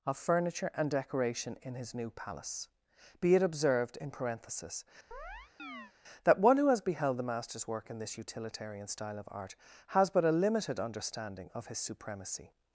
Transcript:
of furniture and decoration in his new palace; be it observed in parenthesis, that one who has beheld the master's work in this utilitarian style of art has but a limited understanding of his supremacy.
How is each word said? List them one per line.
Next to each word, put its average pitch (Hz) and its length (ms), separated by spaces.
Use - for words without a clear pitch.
of 139 120
furniture 175 560
and 151 160
decoration 127 720
in 127 140
his 127 180
new 117 160
palace; - 600
be 180 160
it 185 80
observed 143 540
in 143 120
parenthesis, 117 760
that 180 160
one 247 180
who 285 120
has 240 120
beheld 143 360
the 123 60
master's 117 440
work 110 220
in 117 100
this - 180
utilitarian 107 720
style 107 320
of 101 100
art 98 260
has 190 220
but 170 160
a 160 60
limited 180 480
understanding 104 760
of 117 140
his 113 100
supremacy. 101 720